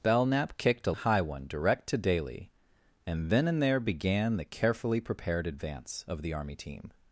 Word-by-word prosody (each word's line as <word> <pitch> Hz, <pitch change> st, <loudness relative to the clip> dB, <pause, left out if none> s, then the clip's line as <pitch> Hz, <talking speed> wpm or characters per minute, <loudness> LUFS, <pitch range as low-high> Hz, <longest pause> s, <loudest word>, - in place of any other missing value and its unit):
Belknap 125 Hz, +5 st, +3 dB
kicked 120 Hz, 0 st, +2 dB
a -, -, +3 dB
high 110 Hz, -4 st, +3 dB
one 70 Hz, -4 st, -7 dB
direct -, -, +1 dB
to -, -, 0 dB
Daly, 85 Hz, -9 st, -1 dB, 0.5 s
and 80 Hz, -1 st, -4 dB
then 130 Hz, +9 st, +5 dB
and 165 Hz, -2 st, +1 dB
there 135 Hz, -1 st, +4 dB
began 105 Hz, +2 st, +1 dB
the 80 Hz, -, -5 dB
carefully 115 Hz, -, 0 dB
prepared 85 Hz, -6 st, -3 dB
advance 75 Hz, -4 st, -7 dB
of 85 Hz, -4 st, -6 dB
the 85 Hz, -1 st, -4 dB
Army 75 Hz, -2 st, -6 dB
team. 70 Hz, 0 st, -13 dB
95 Hz, 175 wpm, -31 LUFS, 80-115 Hz, 0.5 s, then